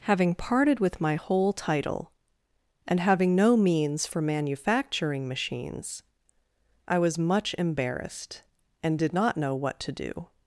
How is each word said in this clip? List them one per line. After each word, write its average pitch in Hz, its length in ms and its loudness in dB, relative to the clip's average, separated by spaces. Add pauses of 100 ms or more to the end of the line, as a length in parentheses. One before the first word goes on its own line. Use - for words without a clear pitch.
Having 180 280 4
parted 269 460 2
with 185 200 0
my 156 160 0
whole 190 380 2
title, - 600 -4 (760)
and 175 160 0
having 185 340 4
no 226 220 6
means 156 480 2
for - 160 -4
manufacturing 151 1040 -2
machines, - 760 -8 (840)
I 180 120 2
was 165 180 2
much 180 400 0
embarrassed, 139 840 -4 (400)
and 160 160 0
did 160 120 2
not 202 260 0
know 135 180 -2
what 135 240 -4
to - 120 -8
do." 65 360 -8 (180)